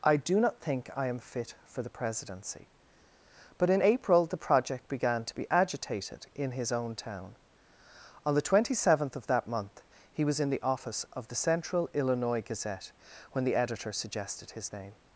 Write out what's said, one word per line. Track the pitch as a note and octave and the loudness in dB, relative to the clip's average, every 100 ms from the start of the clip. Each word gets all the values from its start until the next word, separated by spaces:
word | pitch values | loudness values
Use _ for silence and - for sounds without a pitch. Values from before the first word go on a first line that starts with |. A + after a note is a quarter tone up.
I | D3+ D3+ | 4 2
do | - G3 | 4 4
not | A#3 - | 2 0
think | - C3 - | -4 -4 -4
I | - C3 | -4 -2
am | B2 | -4
fit | - B2 A#2 - | -6 -8 -8 -12
for | - - | -10 -8
the | G#2+ | -8
Presidency." | - A#2 A2 - F#2 - - - _ _ _ - _ - - - - | -4 -4 -4 -8 -10 -10 -12 -16 _ _ _ -20 _ -20 -20 -20 0
But | F3+ | 4
in | F#3+ | 6
April | G3+ B3 - F3 E3 | 6 4 6 6 6
the | E3+ | -4
project | - C#3 - B2+ - | 4 4 4 -8 -6
began | B2+ B2 A#2 | 0 2 0
to | A#2 | -4
be | - - | -8 2
agitated | F3 F#3 C3+ - A2 - - - | 2 2 -2 -4 -6 -6 -12 -14
in | - C3+ | -6 -4
his | B2+ A#2 | -4 -2
own | A#2+ A#2 | -2 -4
town. | A2+ A#2+ G2 F#2+ G#2+ _ _ _ - - - - - | -8 -8 -10 -10 -16 _ _ _ -20 -20 -20 -20 -6
On | D3+ | 0
the | D3 - | 0 4
twenty | G3 A#3 B3+ | 2 2 0
seventh | F#3+ D3+ C#3 C3+ | 4 4 2 -6
of | - | 0
that | B2 - | 0 0
month, | A#2 G2+ - _ - - | -4 -4 -14 _ -20 -12
he | - | -2
was | D3 C#3+ | 0 2
in | C#3+ | 0
the | C#3 | 0
office | B2+ C3 A#2+ - - | 0 -2 -4 -8 -8
of | - A2+ | -10 -8
"The | |
Central | - - E3 - F3+ E3+ | -2 0 0 0 -2 0
Illinois | C#3+ C3 B2+ A#2+ A#2+ | 0 2 2 2 0
Gazette," | - A2+ G#2+ G2 - _ - - - | -2 -4 -4 -6 -10 _ -20 -20 -6
when | C3 | 0
the | B2+ | 2
editor | G#2+ A#2+ A2+ A2 | 2 2 -2 -6
suggested | - G#2+ G#2+ G2 - - | -6 -6 -6 -6 -10 -12
his | A2+ - | -10 -10
name. | G#2 G2 G#2 _ | -10 -12 -16 _